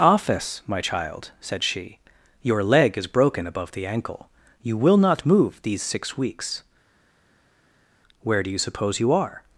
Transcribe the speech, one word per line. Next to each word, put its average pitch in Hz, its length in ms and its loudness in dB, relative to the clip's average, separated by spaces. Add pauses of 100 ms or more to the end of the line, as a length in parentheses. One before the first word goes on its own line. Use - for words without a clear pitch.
"Office, 165 640 2
my 98 160 -2
child!" 87 600 -6
said - 240 -6
she. - 340 -8 (420)
"Your 110 220 0
leg 120 340 4
is 92 120 -8
broken 127 400 2
above 87 240 -8
the 95 120 -8
ankle; 110 440 -8 (340)
you 113 140 -4
will 160 200 6
not 185 300 2
move 156 360 2
these 104 200 -4
six - 340 -8
weeks. - 460 -8 (1600)
Where 107 240 2
do 95 60 -4
you 95 80 -4
suppose - 420 -4
you 117 140 2
are?" 175 300 -2 (140)